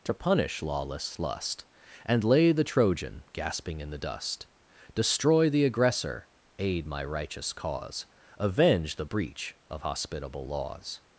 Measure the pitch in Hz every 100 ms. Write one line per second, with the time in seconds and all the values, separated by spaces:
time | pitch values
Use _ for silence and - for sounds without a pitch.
0 | - - 175 185 78 - 78 71 69 69
1 | - - 76 50 - - - _ - -
2 | - 117 107 139 165 156 147 - 107 85
3 | 65 64 - - 80 - - 78 73 73
4 | 73 53 - - - _ _ - - -
5 | - - 143 160 160 147 143 110 123 -
6 | 71 58 - _ _ - 98 87 76 71
7 | 69 76 76 - - - 80 71 - -
8 | - _ - - 101 95 170 98 78 -
9 | 76 107 73 - - - _ 73 76 -
10 | - 78 69 69 67 71 67 - - -
11 | _